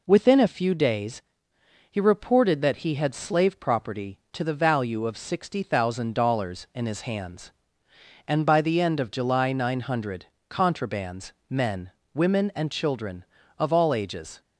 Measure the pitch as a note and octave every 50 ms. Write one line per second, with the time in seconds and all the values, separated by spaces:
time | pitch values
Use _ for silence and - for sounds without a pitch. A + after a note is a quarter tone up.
0 | _ - G3 G#3 - B3 C4 C#4 A#3+ F#3 - - F3+ F#3 F#3 D#3 D3+ B2 A2 G#2
1 | G2+ A2+ C3 - _ _ _ _ _ _ _ _ _ _ _ _ _ _ _ G3+
2 | F#3+ G#3+ G3+ - - - B3 B3+ B3+ F#3+ D#3+ C#3+ C#3+ C#3+ B2+ - - E3 D3+ C3
3 | D#3 C#3 B2+ - - - F#3+ E3+ F#3 G3 - _ - C#3 A#2+ A2 - A#2+ G2+ G#2
4 | G2+ G2 G2 _ _ _ - - E3 D#3+ D3+ C#3+ E3 D#3+ D#3 C#3 B2+ A#2 A2+ A2
5 | A2+ A2+ G#2+ - - - F3 E3+ - - - G3+ F#3+ _ D#3 C3 A#2 A#2+ A#2 B2+
6 | A#2 A2+ G#2+ B2 A#2 A#2+ A#2 A2 G2 F2+ F2+ - - _ _ B2 A#2+ A2+ G#2+ -
7 | - B2+ A2+ G#2 F#2 F2 F2+ - - - _ _ _ _ _ _ _ _ _ -
8 | - - - - _ - D3+ D#3 D#3 D#3 D#3 D#3 D3+ D#3+ E3 E3+ F3 E3+ D#3+ C#3+
9 | C3 G#2 - C3 B2 B2 B2+ C3 C3 C3 C3 C3 B2+ B2 C3 B2+ A#2 - B2+ A#2
10 | G#2+ G#2 F#2+ F2+ - _ _ _ _ _ - - F#3+ F3+ E3 - C3 G#2 G#2+ G#2
11 | F#2+ F2+ F#2 F#2+ - - _ _ _ _ C3 C3+ B2+ A2+ G2 F#2 F2+ F#2 _ _
12 | _ _ _ C3+ E3+ F#3 G3 G3 G3+ G3+ - - D#3 D3 - - - D3+ C3+ A2
13 | A2 G2+ F2+ F2+ - _ _ _ _ _ _ - D#3 D3 E3 E3+ E3+ D#3 C3+ A2+
14 | G2+ F2+ - F2+ D#2+ - - - _ _ _